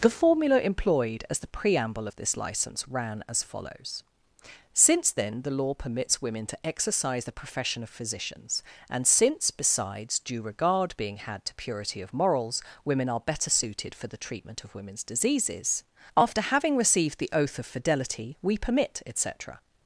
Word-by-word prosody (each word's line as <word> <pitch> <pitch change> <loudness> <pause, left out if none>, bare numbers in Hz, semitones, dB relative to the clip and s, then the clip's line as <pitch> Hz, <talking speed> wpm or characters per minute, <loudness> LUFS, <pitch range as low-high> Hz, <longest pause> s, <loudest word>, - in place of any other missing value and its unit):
The 230 - +8
formula 310 +1 +4
employed 125 - 0
as - - -1
the - - -16
preamble 115 - 0
of 100 - -9
this - - -1
license - - -3
ran 115 -5 -6
as 115 - +1
follows: - - -10 0.7
"Since, 335 +2 +8
then, 110 +5 -4
the 145 - -5
law 135 0 -2
permits 130 -2 -1
women 110 -2 -6
to 160 - -9
exercise 145 - 0
the 120 - -12
profession 125 -2 -4
of 110 - -11
physicians, 115 -1 -5 0.3
and 125 0 -3
since, 250 +8 +7
besides, 105 -5 +1
due 120 -3 -8
regard 175 - 0
being 105 -2 -5
had 105 - -11
to - - -4
purity 105 -1 -7
of 95 - -15
morals, 125 -11 0 0.2
women 135 -3 0
are 115 -1 -2
better 160 0 -2
suited 115 -8 +1
for - - -10
the - - -15
treatment - - -10
of - - -20
women's 100 +2 -10
diseases, 230 - +1 0.3
after 220 -2 +4
having 280 +3 +2
received 180 -10 +4
the - - -5
oath 145 -5 0
of 125 - -7
fidelity, 130 -1 -3
we 205 +3 0
permit, 255 +5 -1
et - - -14
cetera" - - -3
130 Hz, 170 wpm, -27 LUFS, -, 0.7 s, The